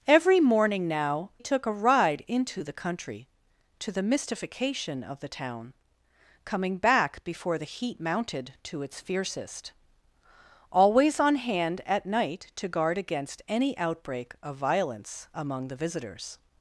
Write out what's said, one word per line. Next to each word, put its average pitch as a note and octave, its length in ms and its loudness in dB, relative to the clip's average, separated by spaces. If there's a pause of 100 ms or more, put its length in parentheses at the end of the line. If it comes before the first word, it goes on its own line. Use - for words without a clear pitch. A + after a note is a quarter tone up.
Every E4 320 8
morning G#3+ 480 4
now D3+ 520 0
took C4 280 -2
a G#3+ 60 0
ride G#3 540 4
into B3 360 -2
the D3 100 -8
country, C3 560 -8 (500)
to - 140 -6
the F#3+ 100 -2
mystification A#3+ 1000 -4
of B2+ 180 -10
the C#3+ 80 -10
town, A#2+ 460 -8 (720)
coming F#3 340 -2
back A3 460 2
before E3+ 340 -4
the D#3 60 -6
heat - 360 -8
mounted E3 540 -4 (100)
to D3+ 160 -8
its - 200 -10
fiercest, - 720 -8 (1000)
always A#3 480 6
on D4 140 6
hand F#3 500 0
at G3 220 -2
night F#3+ 500 -2
to G3 120 -6
guard E3+ 280 0
against D#3 520 -4
any B3 280 0
outbreak E3 680 -4
of C#3+ 140 -10
violence C#3 800 -2
among C3+ 340 -6
the C3 80 -10
visitors. C#3 640 -8 (220)